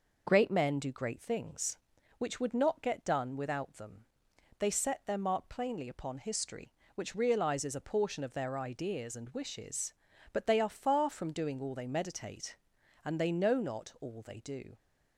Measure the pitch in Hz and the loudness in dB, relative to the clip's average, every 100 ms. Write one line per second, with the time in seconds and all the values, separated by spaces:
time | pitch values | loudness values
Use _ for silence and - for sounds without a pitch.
0 | _ _ - 196 240 190 147 143 135 127 | _ _ 6 6 6 4 4 2 -2 -4
1 | 123 117 - 233 113 - - - _ _ | -6 -6 -6 -6 -6 -6 -6 -6 _ _
2 | _ _ 247 - 247 233 294 - 247 - | _ _ -6 -2 -2 2 2 2 -2 -2
3 | - 147 127 135 143 143 135 - 107 104 | 2 2 2 -4 -2 -2 -4 -10 -16 -16
4 | _ _ _ _ _ _ 208 - 285 - | _ _ _ _ _ _ 0 2 0 -2
5 | - 202 190 185 - - 247 214 123 - | -2 -2 0 0 -2 -6 -4 -4 -6 -6
6 | 139 131 220 214 - - - _ _ - | -8 -6 -4 -4 -4 -8 -14 _ _ -8
7 | 190 190 240 226 160 143 143 131 - 214 | -6 2 4 4 4 2 -2 -6 0 2
8 | 208 - 135 139 131 135 127 123 175 170 | 2 0 -4 -2 -2 -2 -4 -4 -2 -2
9 | 117 117 120 233 285 - - - - _ | -4 -8 -8 -8 -6 -8 -8 -6 -6 _
10 | _ - - - - 220 214 - 277 285 | _ -20 -4 0 4 4 4 0 4 6
11 | 294 - 165 156 156 131 135 131 123 151 | 4 0 -4 0 -2 -2 -4 -4 -2 -2
12 | 180 - 107 104 - - _ _ _ _ | -2 -6 -10 -10 -12 -14 _ _ _ _
13 | 151 160 165 170 202 262 175 110 - - | -4 2 2 4 4 4 2 -4 -8 -12
14 | 131 113 110 107 127 139 - - _ _ | -10 -10 -12 -12 -8 -10 -10 -18 _ _
15 | _ | _